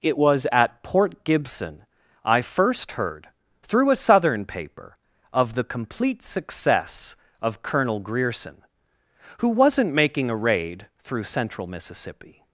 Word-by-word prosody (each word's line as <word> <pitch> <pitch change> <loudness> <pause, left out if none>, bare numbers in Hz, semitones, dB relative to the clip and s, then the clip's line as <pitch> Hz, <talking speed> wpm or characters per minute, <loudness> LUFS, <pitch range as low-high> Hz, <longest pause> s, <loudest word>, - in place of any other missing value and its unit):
It 160 - 0
was 145 -2 +4
at 120 -1 +3
Port 195 +1 +1
Gibson 130 - -2 0.4
I 115 +2 +4
first 190 - 0
heard - - -6 0.3
through 260 +5 +3
a - - +6
Southern 160 - +5
paper - - -12 0.4
of 125 -2 +1
the 125 - 0
complete 210 - -4
success - - -1 0.3
of 115 -3 -3
Colonel 125 -7 -1
Grierson, 115 +4 -4 0.8
who 240 - +2
wasn't 265 - +4
making 145 -3 +2
a 115 - -2
raid 100 -4 -1
through 120 -4 -6
central 110 -4 -5
Mississippi. 90 -1 -10
125 Hz, 130 wpm, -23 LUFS, 115-180 Hz, 0.8 s, a